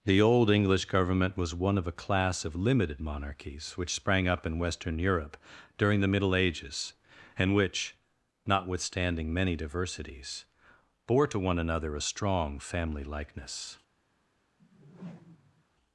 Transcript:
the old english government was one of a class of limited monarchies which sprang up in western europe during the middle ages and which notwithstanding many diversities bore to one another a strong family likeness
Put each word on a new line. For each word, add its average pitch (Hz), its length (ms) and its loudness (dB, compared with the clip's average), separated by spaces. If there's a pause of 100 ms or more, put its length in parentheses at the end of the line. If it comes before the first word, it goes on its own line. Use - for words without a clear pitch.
the 98 180 6
old 117 280 6
english 98 360 4
government 92 520 2
was 87 160 -2
one 95 240 2
of 87 80 0
a 85 60 -2
class 95 520 -2
of 78 120 -6
limited 92 440 0
monarchies 73 720 -10
which 87 200 -6
sprang 95 340 2
up 90 200 0
in 82 120 -2
western 85 400 -2
europe 85 380 0 (400)
during 104 240 2
the 98 80 4
middle 98 260 2
ages - 600 -2 (440)
and 95 160 4
which - 420 0 (500)
notwithstanding 90 840 -2
many 90 260 0
diversities 73 920 -8 (600)
bore 139 200 4
to 110 120 -4
one 92 200 2
another 80 360 -2
a 73 80 -6
strong 82 600 -2
family 80 420 -6
likeness 73 760 -10 (2250)